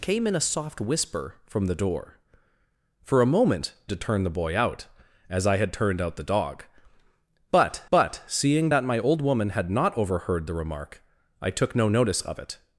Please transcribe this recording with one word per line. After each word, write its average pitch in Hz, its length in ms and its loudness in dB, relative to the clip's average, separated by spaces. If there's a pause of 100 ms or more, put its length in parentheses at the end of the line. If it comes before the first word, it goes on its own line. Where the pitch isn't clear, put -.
came 220 260 0
in 202 80 0
a 156 60 0
soft 151 400 -4
whisper 104 640 -4
from 98 220 0
the 90 80 0
door. 90 420 -4 (840)
For 131 200 4
a 127 140 4
moment 160 380 2 (160)
to 101 60 -2
turn 101 280 0
the 92 60 0
boy 82 280 -2
out, 113 300 -2 (420)
as 92 160 -2
I 98 120 4
had 98 160 0
turned 95 280 0
out 85 140 -2
the 90 80 -10
dog; 80 400 -2 (880)
but 147 380 2
but, - 380 2
seeing 151 420 0
that 147 160 2
my 123 160 0
old 143 220 2
woman 120 300 0
had 92 200 -2
not 143 260 0
overheard 90 480 -2
the 82 80 -6
remark, 80 480 -8 (400)
I 98 100 -2
took - 220 -2
no 113 140 2
notice 113 340 2
of - 160 -8
it. - 200 -14 (220)